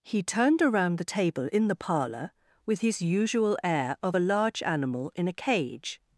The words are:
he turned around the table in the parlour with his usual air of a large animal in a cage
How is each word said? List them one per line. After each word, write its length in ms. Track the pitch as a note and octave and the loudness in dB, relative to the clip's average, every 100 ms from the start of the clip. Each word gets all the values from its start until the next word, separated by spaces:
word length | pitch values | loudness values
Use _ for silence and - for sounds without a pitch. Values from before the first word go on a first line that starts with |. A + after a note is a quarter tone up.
he 200 | - G#3+ | -2 -4
turned 380 | F3+ A3 B3+ D#4+ | -2 0 2 4
around 340 | D#4 G#3+ F3+ E3+ | 4 2 2 0
the 80 | |
table 420 | E3+ G#3 F3 D3+ B2+ | -2 0 0 0 -2
in 140 | G#3 A3 | 0 0
the 80 | |
parlour 560 | F#3+ - D#3+ B2 A#2 D3+ _ _ _ | -2 0 0 0 -4 -10 _ _ _
with 160 | - A3 | -4 0
his 200 | A3+ G#3 | 0 0
usual 560 | E3+ F#3+ A3 A#3 G#3+ G3+ | 0 2 2 2 0 0
air 340 | F3+ D#3 B2+ D3 | 0 0 0 -2
of 160 | F#3+ | -2
a 40 | F#3 | 0
large 440 | F3+ G#3 A3 - | 2 2 0 -2
animal 480 | - D#3 C3+ B2 C3 | -2 0 0 -2 -6
in 120 | - F3 | -2 -4
a 60 | |
cage 680 | F3+ - A3 B2+ C3+ - - _ | -2 0 0 -2 -8 -12 -14 _